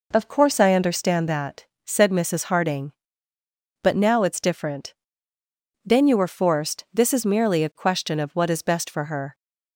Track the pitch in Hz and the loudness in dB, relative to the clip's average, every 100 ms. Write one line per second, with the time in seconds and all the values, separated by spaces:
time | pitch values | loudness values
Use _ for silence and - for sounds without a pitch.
0 | _ 220 - - 285 - 196 185 180 175 | _ -2 -2 2 2 4 4 4 0 -2
1 | - 175 165 151 139 - _ _ - - | -2 0 -2 -4 -6 -12 _ _ -8 2
2 | 208 185 170 170 - 175 165 139 143 _ | 4 4 -2 -6 -2 -2 0 -4 -8 _
3 | _ _ _ _ _ _ _ _ - 190 | _ _ _ _ _ _ _ _ 0 2
4 | 208 233 180 - 180 165 156 143 - _ | 2 2 0 -2 -4 -4 -8 -8 -14 _
5 | _ _ _ _ _ _ _ _ 190 240 | _ _ _ _ _ _ _ _ 0 2
6 | 285 220 180 - 180 151 160 - - 185 | 4 2 0 0 0 0 -2 -10 -6 0
7 | 240 262 208 208 226 170 156 _ 190 180 | 0 0 0 0 0 0 -2 _ -4 -2
8 | - 156 147 175 170 160 - 170 - 160 | -4 -4 -4 -2 -2 -2 -2 -4 -4 -6
9 | 147 147 139 _ _ _ _ | -6 -6 -8 _ _ _ _